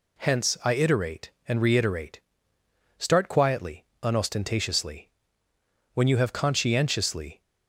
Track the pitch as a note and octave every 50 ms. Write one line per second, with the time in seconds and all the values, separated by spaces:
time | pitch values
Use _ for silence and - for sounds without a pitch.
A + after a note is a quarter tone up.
0 | _ _ _ _ - D3 C3+ B2 - - - - - B2 A#2+ B2+ D#3 D#3+ D3+ A2
1 | F2 D#2+ E2 - - - _ _ _ - A#2+ A#2 A2+ A#2 A#2 B2 A#2 G#2+ F2+ E2
2 | D2+ - - - _ _ _ _ _ _ _ _ _ _ _ _ _ _ _ _
3 | - - D#3+ F3+ G3 - - D3 C#3 C3+ C3 - F2+ E2 D#2 - _ _ _ _
4 | - A#2 A#2 A2+ G2+ - - G#2+ G2 - A2+ A2 - - E2 - - D#2+ D2 D#2
5 | - _ _ _ _ _ _ _ _ _ _ _ _ _ _ _ _ _ _ B2
6 | B2+ C3 C3+ A#2+ B2+ A#2 - - - C#3+ C3+ - - A#2+ A#2 B2 D3 C#3+ - A2
7 | G2 - - E2+ D2+ D2 - _ _ _ _ _ _